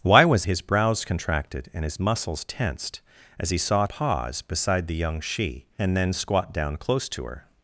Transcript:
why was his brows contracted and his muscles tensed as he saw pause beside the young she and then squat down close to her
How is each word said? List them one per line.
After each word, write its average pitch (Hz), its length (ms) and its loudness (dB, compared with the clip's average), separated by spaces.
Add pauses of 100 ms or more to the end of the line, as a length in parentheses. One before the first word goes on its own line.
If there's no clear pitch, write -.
why 131 220 10
was 135 220 4
his 90 160 -2
brows 107 420 2
contracted 76 680 -4
and 80 100 -4
his 76 160 -4
muscles 95 460 -2
tensed - 560 -6 (360)
as 78 120 -4
he 87 80 2
saw 101 320 2
pause 73 520 -4
beside 90 460 -2
the 85 80 -4
young 80 240 -2
she 73 460 -6 (120)
and 95 200 2
then 92 160 2
squat - 400 -2
down 76 240 -2
close - 320 -2
to 64 160 -8
her 58 200 -14 (180)